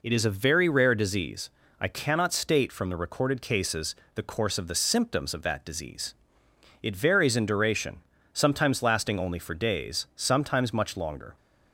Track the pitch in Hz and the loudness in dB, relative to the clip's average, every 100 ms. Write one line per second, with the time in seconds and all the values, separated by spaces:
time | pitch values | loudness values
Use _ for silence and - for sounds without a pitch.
0 | 117 117 110 98 135 165 175 139 127 113 | 0 2 2 2 4 4 4 6 6 4
1 | 101 98 71 50 - _ _ _ - - | 0 0 -4 -8 -14 _ _ _ -6 -4
2 | - 160 175 - - 151 123 - 92 85 | -2 0 0 -2 2 2 2 -4 -4 -4
3 | 85 - 131 131 - 107 90 82 76 - | -6 -2 -2 -2 0 0 0 -4 -6 -10
4 | _ - - - 107 - 85 85 - 240 | _ -10 -8 -2 -2 -2 -4 -2 2 0
5 | 233 85 69 78 82 71 - 76 69 - | 0 -2 -4 -6 -4 -6 -8 -10 -12 -10
6 | - - _ _ _ _ - _ 113 95 | -12 -12 _ _ _ _ -20 _ -6 0
7 | 147 196 147 117 107 101 110 101 - - | 4 6 4 2 2 2 2 0 -4 -10
8 | _ _ _ - 147 139 147 127 120 110 | _ _ _ 0 2 4 0 2 2 2
9 | - 101 90 87 - 82 113 90 57 - | 0 -2 -2 -4 -6 -4 -2 -2 -4 -8
10 | - - - 131 143 131 123 110 104 98 | -8 -6 0 2 2 0 0 -2 -2 -4
11 | 80 71 - - _ _ _ | -6 -6 -14 -20 _ _ _